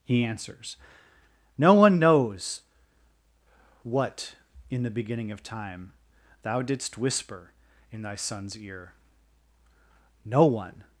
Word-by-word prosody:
He 120 Hz, -2 st, +1 dB
answers: 110 Hz, -3 st, -9 dB, 0.8 s
No 170 Hz, +7 st, +8 dB
one 205 Hz, -3 st, +8 dB
knows 135 Hz, -, +3 dB, 1.2 s
What, 125 Hz, +1 st, -4 dB, 0.4 s
in 125 Hz, -1 st, -4 dB
the 120 Hz, -, -3 dB
beginning 115 Hz, -1 st, -7 dB
of 105 Hz, -1 st, -14 dB
time, 95 Hz, -4 st, -12 dB, 0.5 s
thou 125 Hz, +1 st, -3 dB
didst 135 Hz, -2 st, -5 dB
whisper 110 Hz, -8 st, -4 dB, 0.4 s
in 110 Hz, -, -13 dB
thy 105 Hz, -1 st, -10 dB
son's 100 Hz, 0 st, -8 dB
ear. 95 Hz, -4 st, -16 dB, 1.3 s
No 135 Hz, +9 st, +5 dB
one 110 Hz, -, -3 dB
115 Hz, 110 wpm, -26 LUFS, 100-130 Hz, 1.3 s, No